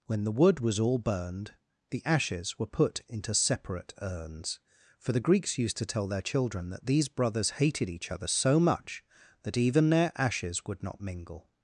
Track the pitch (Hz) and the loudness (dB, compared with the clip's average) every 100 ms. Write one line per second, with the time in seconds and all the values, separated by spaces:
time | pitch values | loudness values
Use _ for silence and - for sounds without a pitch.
0 | - 110 104 110 180 165 117 104 113 127 | -2 -2 0 6 6 6 0 2 2 2
1 | 113 95 90 92 104 _ _ _ _ 131 | 0 -2 -4 -8 -10 _ _ _ _ -6
2 | 147 156 - 92 87 - 110 - 147 - | 2 2 2 -4 -6 -6 -4 2 0 0
3 | - 113 104 107 - 127 - 87 - - | -8 -8 -2 0 0 -2 -4 -8 -8 -8
4 | 98 87 80 80 - - _ _ _ _ | -6 -6 -8 -8 -10 -10 _ _ _ _
5 | - 123 131 196 - - 113 - 104 113 | -2 0 4 4 2 -2 -2 -2 -4 -4
6 | 98 98 - 139 123 98 87 92 123 147 | -2 -4 -2 0 0 -4 -6 -8 0 2
7 | 143 - 120 107 101 - 147 - 98 87 | 2 0 0 0 -4 2 0 2 -4 -6
8 | - 87 85 - 131 151 170 113 - - | -8 -8 -4 0 4 6 4 2 -4 -16
9 | _ _ - _ 107 123 123 139 156 165 | _ _ -20 _ -4 0 4 4 4 4
10 | 170 - 131 - 87 90 - 98 98 - | 2 0 -2 -2 -4 -6 -6 -8 -8 -8
11 | 101 90 85 82 _ _ | -8 -8 -10 -14 _ _